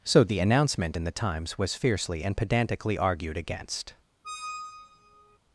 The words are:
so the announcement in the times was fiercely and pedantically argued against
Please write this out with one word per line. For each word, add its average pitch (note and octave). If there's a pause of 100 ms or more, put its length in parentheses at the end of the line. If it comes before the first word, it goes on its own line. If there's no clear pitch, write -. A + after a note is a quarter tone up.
so -
the G2
announcement G#2
in E2+
the E2+
times E2
was F#2+
fiercely F2+
and G2
pedantically A2
argued E2+
against - (1600)